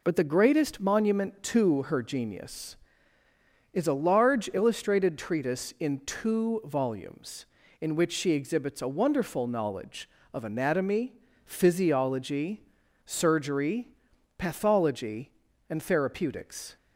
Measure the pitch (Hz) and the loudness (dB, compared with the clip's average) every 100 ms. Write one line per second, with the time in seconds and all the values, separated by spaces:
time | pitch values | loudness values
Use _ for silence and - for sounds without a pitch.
0 | - 170 151 165 233 294 294 - 196 214 | 2 0 2 4 6 4 0 -2 0 2
1 | 208 202 196 - - 233 196 139 135 147 | 2 0 -2 -8 0 2 4 2 -2 -4
2 | 117 135 113 98 - - - - _ _ | -4 -6 -6 -8 -12 -14 -16 -18 _ _
3 | _ _ _ _ _ _ _ 196 160 139 | _ _ _ _ _ _ _ -4 -2 0
4 | 165 202 247 277 - 190 226 214 - 202 | 4 6 6 4 0 2 2 0 0 2
5 | 185 151 - 165 127 127 - - 156 139 | 2 -2 -4 -2 -2 -4 -8 -6 -4 -4
6 | - - 220 226 226 226 147 143 127 104 | -6 -4 -2 0 0 -4 -4 -2 -2 -4
7 | 50 50 - - - _ _ _ 156 156 | -10 -16 -16 -16 -18 _ _ _ -4 0
8 | 170 - 190 147 131 160 135 - 131 143 | 0 0 0 0 0 -2 -2 -6 -6 0
9 | 269 285 208 143 120 120 107 95 - - | 2 2 0 -2 -2 -2 -4 -4 -10 -16
10 | - _ _ - 113 110 139 170 190 208 | -18 _ _ -8 -6 -2 0 0 0 -2
11 | 254 - _ _ _ - 180 175 180 135 | -4 -10 _ _ _ 4 4 4 2 2
12 | 131 131 131 143 160 214 _ _ _ _ | 2 -2 -4 -4 -4 -8 _ _ _ _
13 | - - 170 160 139 139 147 226 240 _ | -10 0 2 2 0 -2 0 -2 -6 _
14 | _ _ _ - 180 - 208 208 160 120 | _ _ _ -8 -6 0 4 4 4 0
15 | 110 107 131 _ _ _ _ 160 - 170 | -6 -8 -12 _ _ _ _ -6 0 0
16 | 135 - 156 98 - - - - _ | 0 -2 -4 -4 -12 -16 -16 -20 _